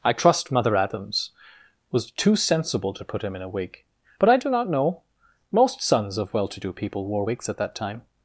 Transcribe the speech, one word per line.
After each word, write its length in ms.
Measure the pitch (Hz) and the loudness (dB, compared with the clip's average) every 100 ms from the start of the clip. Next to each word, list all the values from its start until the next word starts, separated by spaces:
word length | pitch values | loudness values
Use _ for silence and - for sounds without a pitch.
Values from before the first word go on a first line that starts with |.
I 100 | 113 | 0
trust 380 | 120 170 170 - | 4 4 4 0
Mother 240 | 127 113 | 0 2
Adams 560 | 101 98 104 101 - - _ - - _ _ _ | 2 0 -4 -8 -8 -8 _ -20 -20 _ _ _
was 200 | 120 - | -4 -2
too 240 | - 202 | 0 2
sensible 580 | 214 - 165 160 113 98 | 2 2 0 0 -4 -4
to 120 | 98 | -8
put 180 | - 107 | -8 -6
him 120 | 101 | -6
in 60 | 95 | -8
a 80 | 92 | -6
wig, 340 | 98 90 - _ _ _ _ | -6 -6 -10 _ _ _ _
but 100 | 208 | 4
I 80 | 254 | 4
do 140 | 277 | 2
not 180 | 247 240 | -2 0
know; 340 | 139 147 185 _ _ _ _ _ | 0 0 -2 _ _ _ _ _
most 320 | 101 127 - | 2 2 2
sons 360 | - 123 101 98 | 2 2 2 -4
of 160 | 98 | -2
well 140 | 110 98 | -2 -2
to 120 | - | -6
do 120 | 95 | -8
people 340 | - 104 101 98 | -6 -6 -6 -4
wore 200 | 104 | -2
wigs 240 | 101 123 - | -2 -4 -6
at 100 | - | -4
that 180 | 104 | -6
time. 260 | - 101 110 - _ | -4 -8 -8 -16 _